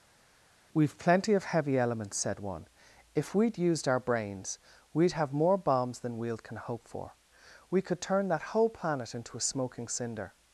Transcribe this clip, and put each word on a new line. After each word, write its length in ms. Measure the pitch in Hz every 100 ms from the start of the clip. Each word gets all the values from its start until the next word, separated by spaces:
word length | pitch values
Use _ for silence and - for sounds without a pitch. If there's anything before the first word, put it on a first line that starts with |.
| _ _ _ _ _ _ _
"We've 240 | 165 147 -
plenty 360 | - 185 208
of 100 | 196
heavy 340 | - 170 147 131
elements," 380 | 120 113 101 -
said 240 | 117 101
one. 260 | 101 85 92 _ - - _
"If 220 | - 147 190
we'd 220 | 233 190
used 320 | 175 160 143
our 100 | 127
brains, 580 | 123 117 104 98 95 - - - _
we'd 180 | 151 175
have 220 | 160 143
more 240 | 143 165 190
bombs 420 | 165 131 123 120
than 160 | 123 113
Weald 280 | 117 113
can 120 | - 110
hope 320 | - 117 -
for! 300 | 101 - _ _ _ - - _
We 120 | 185
could 180 | - -
turn 280 | - 196 196
that 260 | 156 -
whole 160 | 220 226
planet 420 | 226 165 143 113
into 240 | 120 117 120
a 40 |
smoking 480 | - 135 127 - 117
cinder!" 460 | - 120 110 90 _ _